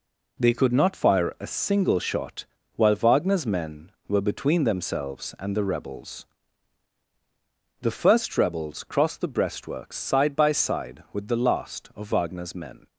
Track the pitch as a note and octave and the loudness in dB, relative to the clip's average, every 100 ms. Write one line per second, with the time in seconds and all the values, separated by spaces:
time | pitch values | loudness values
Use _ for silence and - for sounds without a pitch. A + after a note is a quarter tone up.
0 | _ _ _ _ A#2+ A#2+ B2+ B2 F#3 - | _ _ _ _ 2 4 4 4 2 4
1 | A#2 G2 F2 - G2 - - G3+ D#3+ F#2 | 4 4 2 -4 -10 -6 -2 0 2 2
2 | - D#2+ C#2 - - _ _ - A2 G#2 | 0 -4 -4 -12 -16 _ _ 2 2 4
3 | A2+ C#3 F3 G3 B2+ F#2+ D#2+ D2+ E2+ _ | 4 4 2 0 0 -2 -4 -10 -18 _
4 | - G2+ G2+ - C#3 E3+ B2+ F#2 - D#2+ | -2 0 0 0 0 2 2 0 -2 -4
5 | C#2 C2+ - - G2 G2+ G2 D#2+ D2 C2 | -6 -8 -12 -8 -4 -2 0 -2 -6 -12
6 | B1+ - - _ _ _ _ _ _ _ | -12 -18 -20 _ _ _ _ _ _ _
7 | _ _ _ _ _ _ _ _ A#2+ - | _ _ _ _ _ _ _ _ -4 2
8 | F3+ A#3 - - G2 E2 D2+ - - - | 4 4 2 0 0 0 -6 -10 -4 0
9 | D#3 - E3 A#2 F#2 - - C2+ A1 - | 0 -2 -4 -2 -2 -4 -10 -10 -10 -12
10 | - C3+ D3 C#3 D3+ D3+ - E2 B1+ C#2 | -2 2 2 2 2 2 -2 -4 -6 -14
11 | - G#2 G#2 A#2+ B2 E2+ - - - - | -8 -8 -2 0 2 0 -4 -14 -16 -12
12 | G#2+ G#2+ E2+ F2 F2 F2+ D2 A1 _ | -2 0 0 -6 -8 -8 -10 -14 _